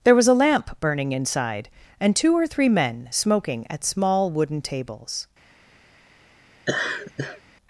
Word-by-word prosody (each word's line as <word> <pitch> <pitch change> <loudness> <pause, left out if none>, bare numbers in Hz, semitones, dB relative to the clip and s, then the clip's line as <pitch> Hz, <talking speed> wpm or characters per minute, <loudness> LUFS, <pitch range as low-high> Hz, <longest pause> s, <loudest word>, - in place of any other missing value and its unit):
There 245 0 +9
was 245 0 +6
a 255 - +9
lamp 275 +1 +2
burning 145 -3 -1
inside, 120 -4 -3 0.3
and 205 +1 +2
two 320 +8 +4
or 335 -1 +2
three 280 -3 +2
men 125 - 0
smoking 130 - 0
at 150 - -10
small 190 -1 +1
wooden 155 -1 -2
tables. 130 -6 -8
160 Hz, 125 wpm, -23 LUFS, -, 0.3 s, There